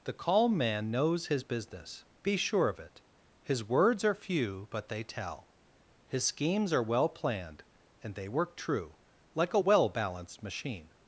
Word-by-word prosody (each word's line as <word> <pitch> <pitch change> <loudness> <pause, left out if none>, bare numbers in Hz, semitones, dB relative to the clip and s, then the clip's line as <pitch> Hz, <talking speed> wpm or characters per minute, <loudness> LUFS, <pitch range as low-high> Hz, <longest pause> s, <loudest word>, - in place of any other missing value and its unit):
The - - -4
calm 215 +5 +4
man 110 -4 0
knows 160 +8 +1
his 140 -4 0
business, 115 - -8 0.2
be 200 0 +2
sure - - +3
of - - -6
it. - - -17 0.4
His 125 -5 -2
words 200 - +4
are 210 -1 +4
few, 120 - -3
but 105 -1 -7
they 110 0 -5
tell. 110 - -9 0.5
His 130 -1 -2
schemes 185 +5 +1
are 120 - +4
well 120 +7 +2
planned, 95 - -5 0.4
and 105 -3 -9
they 95 -1 -8
work 170 +7 -2
true, - - -4 0.4
like 170 +2 0
a 210 - +5
well 205 +1 +6
balanced 90 -6 -5
machine. 100 - -8
125 Hz, 170 wpm, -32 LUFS, 105-175 Hz, 0.5 s, well